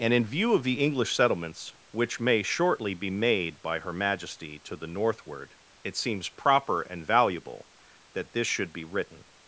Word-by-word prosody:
And 115 +1 +4
in 120 -1 +4
view 185 - +2
of - - +2
the 125 +1 0
English 140 -5 +2
settlements 85 -9 +1 0.2
which 120 +1 -1
may 115 -2 +4
shortly 110 - +1
be 95 +2 -5
made 95 -5 +1
by 80 0 -2
Her 85 +2 -8
Majesty 85 -5 -3
to - - -9
the 80 - -11
northward, 105 +6 -4 0.3
it - - -6
seems 100 -7 -2
proper 140 -1 +3
and 85 -3 -10
valuable - - +2 0.5
that - - -7
this 120 -1 0
should 90 - -1
be 80 0 -10
written. 80 - -6
105 Hz, 175 wpm, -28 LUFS, 85-120 Hz, 0.5 s, And